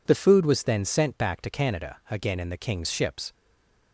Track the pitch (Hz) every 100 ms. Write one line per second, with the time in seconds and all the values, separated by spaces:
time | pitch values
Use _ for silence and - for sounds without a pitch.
0 | - 147 - 196 156 135 - 107 98 -
1 | 151 - 104 87 110 - 139 92 76 -
2 | _ 107 107 92 87 90 - 92 80 -
3 | 101 - - _ _ _ _ _ _